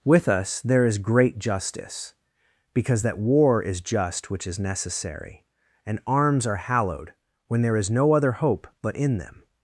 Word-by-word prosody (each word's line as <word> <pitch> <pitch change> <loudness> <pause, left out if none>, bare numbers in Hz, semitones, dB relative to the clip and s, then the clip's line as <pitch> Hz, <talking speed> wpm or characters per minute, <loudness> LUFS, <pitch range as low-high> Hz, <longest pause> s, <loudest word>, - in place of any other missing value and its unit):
With 165 +5 +5
us 95 0 0
there 125 0 +4
is 110 -3 +1
great 115 +4 +3
justice, 100 -2 -6 0.6
because 120 -2 +1
that 115 -5 -2
war 125 +1 +4
is 95 -2 -5
just 90 -2 -3
which 95 -1 -6
is 90 -2 -7
necessary, 95 -3 -6 0.4
and 105 +1 -5
arms 140 -1 +2
are 105 -3 -1
hallowed 100 -1 -2 0.4
when 115 0 0
there 115 -2 +2
is 105 -1 0
no 140 +6 +4
other 145 -4 +4
hope 110 - -1
but - - -5
in 140 -5 0
them. 85 - -14
115 Hz, 170 wpm, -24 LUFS, 100-125 Hz, 0.6 s, With